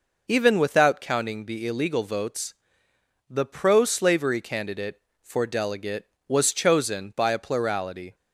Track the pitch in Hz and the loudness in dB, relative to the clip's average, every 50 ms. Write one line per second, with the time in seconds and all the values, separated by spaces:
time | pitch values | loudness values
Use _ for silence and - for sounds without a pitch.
0 | _ _ _ _ _ - 220 254 233 240 220 185 151 135 - 156 151 147 - - | _ _ _ _ _ -2 0 4 4 4 4 4 2 4 4 6 6 6 4 0
1 | - - 127 117 113 113 107 107 107 107 113 110 113 117 117 120 147 175 151 123 | -4 -4 -4 -2 -2 -4 -8 -8 -10 -10 -8 -6 -6 -4 -4 -2 -4 -2 -2 -4
2 | 107 98 107 101 104 120 _ - - - _ _ _ _ _ _ _ _ _ _ | -2 -2 -4 -4 -4 -6 _ -10 -10 -10 _ _ _ _ _ _ _ _ _ _
3 | _ _ _ _ _ _ 127 135 139 - - - - 190 202 214 240 233 - - | _ _ _ _ _ _ -4 -4 -4 -4 -8 0 2 4 6 6 4 2 -2 0
4 | 190 180 175 165 143 135 120 117 - - 120 110 104 101 98 98 101 104 - _ | 2 2 2 2 0 -2 -2 -2 -4 -6 -6 -6 -6 -6 -6 -6 -8 -8 -8 _
5 | _ _ _ _ _ - - 123 120 117 117 113 107 104 104 101 101 101 101 101 | _ _ _ _ _ -6 -2 -2 -2 0 -2 -2 -2 -2 -6 -6 -8 -8 -8 -8
6 | _ _ _ _ _ - 131 139 139 - - - - 180 165 160 123 110 104 98 | _ _ _ _ _ 0 0 2 2 0 -2 2 2 4 4 4 2 -2 -6 -8
7 | 95 101 - - 117 113 113 113 - - 139 123 117 110 104 98 92 92 92 92 | -8 -10 -4 -2 0 0 0 -2 -4 -4 -4 -2 0 -2 -2 -2 -4 -6 -10 -12
8 | 90 92 _ _ _ _ | -14 -14 _ _ _ _